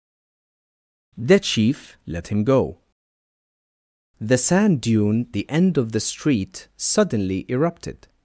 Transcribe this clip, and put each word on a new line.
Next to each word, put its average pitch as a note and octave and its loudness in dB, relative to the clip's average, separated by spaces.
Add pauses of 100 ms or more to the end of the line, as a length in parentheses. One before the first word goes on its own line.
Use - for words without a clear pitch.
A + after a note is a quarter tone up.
(1160)
The C#3 4
chief - -2 (120)
let E2+ -8
him G#2 0
go. A#2+ 0 (1400)
The A2+ 2
sand F3+ 2
dune A2 2
the - -6
end E3+ 2
of A2+ -2
the G#2+ -2
street - -4
suddenly G2+ -2
erupted. D3 -4 (180)